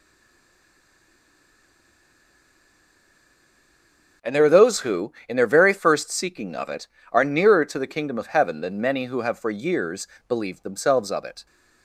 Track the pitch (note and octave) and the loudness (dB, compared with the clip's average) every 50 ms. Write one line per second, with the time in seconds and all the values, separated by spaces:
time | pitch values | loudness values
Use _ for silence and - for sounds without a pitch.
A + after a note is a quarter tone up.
0 | _ _ _ _ _ _ _ _ _ _ _ _ _ _ _ _ _ _ _ _ | _ _ _ _ _ _ _ _ _ _ _ _ _ _ _ _ _ _ _ _
1 | _ _ _ _ _ _ _ _ _ _ _ _ _ _ _ _ _ _ _ _ | _ _ _ _ _ _ _ _ _ _ _ _ _ _ _ _ _ _ _ _
2 | _ _ _ _ _ _ _ _ _ _ _ _ _ _ _ _ _ _ _ _ | _ _ _ _ _ _ _ _ _ _ _ _ _ _ _ _ _ _ _ _
3 | _ _ _ _ _ _ _ _ _ _ _ _ _ _ _ _ _ _ _ _ | _ _ _ _ _ _ _ _ _ _ _ _ _ _ _ _ _ _ _ _
4 | _ _ _ _ - A#2 C3 C#3+ D3+ D3 D3+ F#3 A3 B3 G3+ - - B2 G2 E2+ | _ _ _ _ -10 -4 2 4 4 6 8 8 8 6 4 -2 -4 -2 -2 -2
5 | G2 B2+ _ - - - A#2+ B2+ A#2+ G#2+ C#3 D#3 F#3 G3 G3 G3 - E3+ D3+ C#3+ | -4 -6 _ -20 -12 -6 0 0 2 4 6 6 6 6 2 2 0 0 0 0
6 | - - - - G3 F3+ F3+ - A2 F#2 D#2 C2+ C2+ - C#2+ - - _ _ _ | -2 -8 -8 -8 -8 -8 -8 -10 -12 -10 -8 -10 -8 -8 -10 -12 -12 _ _ _
7 | _ _ - A#2+ C3+ C#3+ C#3+ D#3 F#3 A3 G#3 E3+ C#3+ C#3+ - D3 C3+ C3 - D#3 | _ _ 0 0 0 2 0 2 4 4 4 4 2 -2 -6 -8 -8 -6 -8 -8
8 | D3+ C#3+ B2 A2+ G2+ - - D#3+ A#2 F2 D#2+ D2+ E2 F#2 G2 G2+ A2+ C3 C#3 C3+ | -8 -6 -8 -8 -10 -2 0 0 0 0 -2 -8 -8 -8 -6 -4 -4 -2 -4 -4
9 | B2+ A#2+ B2+ A#2+ A2+ A#2+ G#2+ - - A2+ G#2+ G2+ B2 F3 F3+ C3+ F#2 E2 F2+ G2 | -6 -6 -6 -4 -4 -4 -6 -4 -6 -6 -6 -4 -4 -4 -4 -2 -4 -6 -8 -10
10 | - _ - - _ _ B2 A#2 G#2+ F#2+ F2+ _ _ G2 G2 - - D3 C3+ B2+ | -12 _ -18 -20 _ _ -4 -4 -4 -8 -10 _ _ -14 -12 -4 0 0 0 0
11 | G#2 G2 F#2+ D#2 - - - - - _ _ _ _ _ _ _ | 0 -2 -8 -8 -8 -12 -20 -20 -20 _ _ _ _ _ _ _